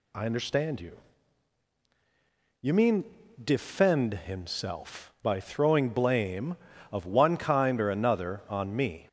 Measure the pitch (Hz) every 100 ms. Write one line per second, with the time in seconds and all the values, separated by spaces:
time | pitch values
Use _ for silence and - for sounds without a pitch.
0 | _ - 113 120 - 139 156 131 85 87
1 | _ _ _ _ _ _ _ _ _ _
2 | _ _ _ _ _ _ 123 180 233 208
3 | - - - - 117 139 - - 196 156
4 | 117 101 87 95 85 - 98 85 - -
5 | - _ 113 95 - - 147 156 127 113
6 | 123 127 98 92 139 175 - - - 104
7 | 87 110 156 170 - 139 131 123 104 98
8 | 120 101 87 101 - 101 98 110 127 80
9 | -